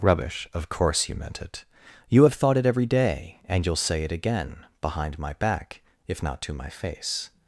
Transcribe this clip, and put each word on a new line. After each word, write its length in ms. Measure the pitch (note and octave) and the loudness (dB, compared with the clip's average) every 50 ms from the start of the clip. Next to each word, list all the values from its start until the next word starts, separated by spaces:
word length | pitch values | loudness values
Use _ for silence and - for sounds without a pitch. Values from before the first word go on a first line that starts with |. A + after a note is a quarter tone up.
'Rubbish! 460 | G2+ G2 F2+ D#2 B1 - - - - - - | 6 4 4 4 2 -6 -8 -10 -12 -6 -6
Of 140 | E2+ D#2 | -6 -6
course 400 | - - - F2+ D#2+ D2+ - - | -6 -2 0 0 2 2 0 -2
you 80 | - - | -2 -6
meant 260 | - - - - - | -10 -10 -10 -10 -12
it. 220 | - - - - - _ _ _ - - - - _ _ | -12 -12 -14 -18 -20 _ _ _ -20 -20 -20 -20 _ _
You 140 | A2 B2 D3 | 8 10 10
have 100 | D3 - | 8 8
thought 240 | - - C3+ C3+ | 4 2 2 2
it 80 | C3 B2 | 4 2
every 200 | B2+ A#2 B2 B2 | 2 2 2 0
day, 560 | A#2 C3 C3 C3 G#2 D2 - E2+ E2+ - _ _ | 0 2 2 2 0 0 -4 -8 -16 -20 _ _
and 180 | - F#2 F#2 E2 | -2 0 0 0
you'll 100 | F2 E2 | 0 -2
say 280 | - - - E2+ D#2+ D#2 | -2 -2 -2 -2 -2 -2
it 80 | D#2 | -4
again, 540 | E2+ D#2+ - A2+ A#2 G2+ D2 C2 A1 - - _ _ _ | -6 -4 -2 -2 -2 -2 -4 -8 -12 -16 -20 _ _ _
behind 380 | - D#2 - E2+ D2+ D#2 D2 D#2 | -6 -4 -2 -2 -4 -4 -6 -8
my 140 | D2+ C#2+ D2 | -8 -10 -6
back, 480 | _ G#2+ A2 G2+ D#2+ D2+ _ - - _ _ _ _ _ | _ -2 -2 -2 -2 -6 _ -20 -20 _ _ _ _ _
if 160 | - - - F2 | -8 -6 -4 -4
not 180 | D2+ C2 - - | -6 -4 -6 -8
to 100 | - D2+ | -8 -8
my 160 | C2+ B1+ C#2+ | -8 -10 -12
face. 600 | - - - F2+ D2 - - - - - - - _ _ _ | -10 -8 -8 -8 -8 -8 -8 -8 -8 -8 -8 -12 _ _ _